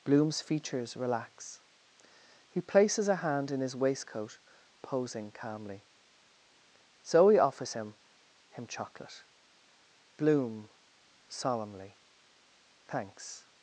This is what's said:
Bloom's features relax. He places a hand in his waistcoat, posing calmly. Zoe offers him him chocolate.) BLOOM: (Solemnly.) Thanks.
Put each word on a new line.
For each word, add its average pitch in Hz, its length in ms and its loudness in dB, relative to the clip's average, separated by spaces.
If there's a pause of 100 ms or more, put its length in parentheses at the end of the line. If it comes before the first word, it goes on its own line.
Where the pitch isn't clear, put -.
Bloom's 151 380 4
features 139 560 -6
relax. 120 640 -6 (880)
He - 100 -4
places 202 480 4
a 196 100 2
hand 143 340 -2
in 135 100 -2
his 131 140 -4
waistcoat, 127 640 -2 (420)
posing 120 480 -6
calmly. 107 560 -12 (1200)
Zoe 190 320 8
offers 135 380 2
him 107 220 -8 (560)
him 123 140 -12
chocolate.) - 600 -14 (880)
BLOOM: 127 540 2 (580)
(Solemnly.) 104 680 -6 (920)
Thanks. - 640 -10 (140)